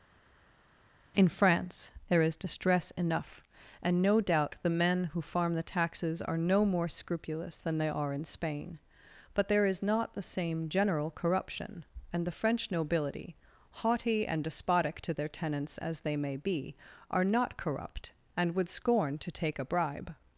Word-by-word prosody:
"In 190 Hz, -3 st, +8 dB
France 180 Hz, -1 st, +2 dB, 0.2 s
there 170 Hz, -2 st, +6 dB
is 160 Hz, 0 st, +3 dB
distress 180 Hz, -1 st, +2 dB
enough, 165 Hz, -2 st, -2 dB, 0.4 s
and 175 Hz, +1 st, +2 dB
no 205 Hz, +3 st, +6 dB
doubt 160 Hz, -8 st, +1 dB
the 175 Hz, -, +3 dB
men 175 Hz, +2 st, +3 dB
who 170 Hz, -, -2 dB
farm 170 Hz, +2 st, 0 dB
the 165 Hz, 0 st, -1 dB
taxes 170 Hz, -2 st, -1 dB
are -, -, -2 dB
no 190 Hz, +5 st, +4 dB
more 175 Hz, -3 st, +1 dB
scrupulous 165 Hz, +1 st, -4 dB
than 160 Hz, -2 st, -2 dB
they 155 Hz, 0 st, +1 dB
are 145 Hz, -1 st, -2 dB
in 145 Hz, +3 st, -4 dB
Spain, 160 Hz, +1 st, -6 dB, 0.5 s
but 200 Hz, -1 st, +2 dB
there 205 Hz, -1 st, +5 dB
is 190 Hz, -1 st, +1 dB
not 215 Hz, +3 st, +1 dB
the 200 Hz, -, -5 dB
same 165 Hz, -3 st, -2 dB
general 165 Hz, -4 st, +1 dB
corruption, 180 Hz, +1 st, -3 dB, 0.3 s
and 175 Hz, 0 st, -2 dB
the 175 Hz, -, -4 dB
French 225 Hz, 0 st, +1 dB
nobility, 160 Hz, -2 st, -2 dB, 0.4 s
haughty 225 Hz, -1 st, +1 dB
and 160 Hz, -2 st, -1 dB
despotic 165 Hz, 0 st, +1 dB
to 165 Hz, -, -3 dB
their 150 Hz, +1 st, -4 dB
tenants 150 Hz, -2 st, -3 dB
as 165 Hz, -2 st, -5 dB
they 150 Hz, -1 st, -2 dB
may 140 Hz, -2 st, -2 dB
be, 150 Hz, -2 st, -3 dB, 0.4 s
are 185 Hz, 0 st, +3 dB
not 240 Hz, -, +1 dB
corrupt, -, -, -6 dB, 0.2 s
and 175 Hz, 0 st, +1 dB
would 185 Hz, -2 st, +1 dB
scorn 185 Hz, -, +1 dB
to 175 Hz, -, -6 dB
take 155 Hz, -3 st, -3 dB
a 135 Hz, -, -3 dB
bribe. 165 Hz, 0 st, -2 dB
170 Hz, 165 wpm, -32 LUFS, 155-190 Hz, 0.5 s, In